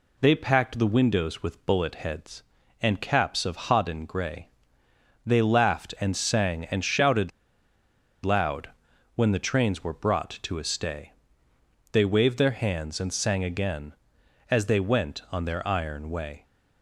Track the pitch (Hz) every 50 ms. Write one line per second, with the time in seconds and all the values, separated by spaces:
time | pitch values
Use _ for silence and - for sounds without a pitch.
0 | _ _ _ _ - 143 156 156 - - 135 131 123 - - 117 117 104 101 127
1 | 127 120 98 92 82 80 - - - 87 - _ _ - 98 92 85 78 - -
2 | - 82 78 80 - - - - _ _ _ _ _ _ _ _ - 113 101 -
3 | - - 143 135 104 78 - - - 95 85 - - - 123 113 90 87 82 78
4 | 78 78 - 92 90 78 78 - - _ _ _ _ _ _ _ _ _ _ _
5 | _ _ _ _ _ 113 120 117 113 107 113 120 117 104 85 - - - - -
6 | 104 98 92 - - - - 110 101 92 85 80 82 - 101 98 92 - - -
7 | 143 143 127 110 95 87 _ _ _ _ _ _ _ _ _ _ _ _ _ _
8 | _ _ _ _ - 95 101 101 87 73 71 71 - - _ _ _ _ _ _
9 | _ _ _ - 117 107 98 90 - - - 131 123 107 90 - - 85 78 -
10 | - 110 101 80 - - - - - - 92 80 73 - - - - 85 73 73
11 | - - _ _ _ _ _ _ _ _ _ _ _ _ _ _ _ _ - 113
12 | 104 98 98 107 117 131 120 - 143 135 120 - 120 104 90 80 78 78 78 -
13 | 95 92 - - - 110 98 95 92 90 87 98 98 98 82 73 73 76 - _
14 | _ _ _ _ _ _ _ _ _ _ 127 117 101 101 110 101 92 98 123 120
15 | 85 73 - - - _ - 90 85 82 82 85 - 98 98 90 80 76 76 73
16 | 76 78 82 85 78 73 71 - _ _ _ _ _ _ _ _